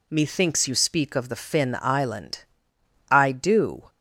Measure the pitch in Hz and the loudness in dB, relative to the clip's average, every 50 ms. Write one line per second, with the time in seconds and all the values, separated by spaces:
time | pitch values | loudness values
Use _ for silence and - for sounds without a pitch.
0 | _ _ 156 156 151 143 - - 190 165 - - - - 123 - - - - 170 | _ _ -2 -2 0 0 0 0 0 0 2 -2 -2 -2 0 -2 -2 0 0 -2
1 | 143 - - 135 123 127 120 - - - - 160 135 127 120 - - 123 131 143 | -2 -2 -4 -6 -4 -4 -10 -12 -8 -2 0 0 0 0 -4 -2 -2 0 0 0
2 | 139 120 107 104 78 60 - - - _ _ _ _ _ _ _ _ _ _ _ | 0 -2 -4 -8 -10 -12 -14 -16 -16 _ _ _ _ _ _ _ _ _ _ _
3 | _ _ 131 139 139 135 131 131 - 175 220 220 156 98 67 - - - _ _ | _ _ 4 6 6 4 0 -2 0 2 2 2 2 0 -4 -10 -14 -20 _ _